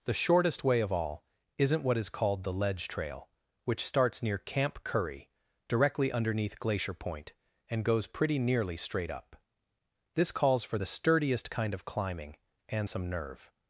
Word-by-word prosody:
The - - 0
shortest 175 -2 +4
way 125 -3 +5
of 105 -3 -1
all 80 -5 -3 0.3
isn't 145 +2 +3
what 125 -2 +2
is 110 -4 0
called 100 -1 -1
the 95 - -3
"ledge 95 -2 -1
trail," - - -7 0.4
which - - 0
starts 125 -2 +3
near 105 -3 0
Camp 140 +8 -2
Curry, 70 -1 -3 0.4
directly 135 +2 +3
underneath 110 -3 -1
Glacier 100 -3 -1
Point, 80 -3 -9 0.4
and 110 -2 -2
goes 115 -3 +2
pretty 155 -2 0
nearly 120 -8 +1
straight 85 -1 -2
up. - - -11 0.8
This 170 +1 +5
calls 130 -4 +3
for 110 - -3
the 100 - -3
sturdiest 145 -1 +3
kind 110 -3 -2
of 95 - -8
climbing 85 -8 -5 0.3
and 105 -2 -1
some 90 -3 0
nerve. 75 -8 -7
110 Hz, 165 wpm, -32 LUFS, 95-130 Hz, 0.8 s, way